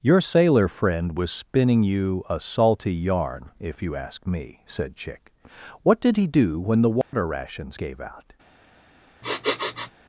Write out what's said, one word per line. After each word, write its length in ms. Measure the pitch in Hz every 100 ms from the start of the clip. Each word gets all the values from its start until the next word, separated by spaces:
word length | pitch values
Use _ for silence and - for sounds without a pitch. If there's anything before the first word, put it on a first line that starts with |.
"Your 160 | 120 185
sailor 480 | - 170 175 127 95
friend 480 | - 101 85 87
was 140 | 80 87
spinning 540 | - - 131 127 117
you 400 | 101 98 95 92 -
a 120 | 85
salty 540 | - - 113 107 104
yarn, 580 | 85 90 92 69 65 64 _
if 240 | 82 -
you 120 | 87
ask 300 | 71 67 -
me," 360 | - 87 67 -
said 300 | _ - 67
Chick. 360 | - - - _ _ - - - -
"What 180 | 170 226
did 160 | 247 214
he 80 |
do 340 | 190 147 101 78
when 220 | 92 110
the 80 | 117
water 380 | 113 - 123 85
rations 500 | 69 65 - 69
gave 240 | - 76 65
out?" 340 | 57 - _ - _ _ _ _ _ _ _ _ - - - - - - - _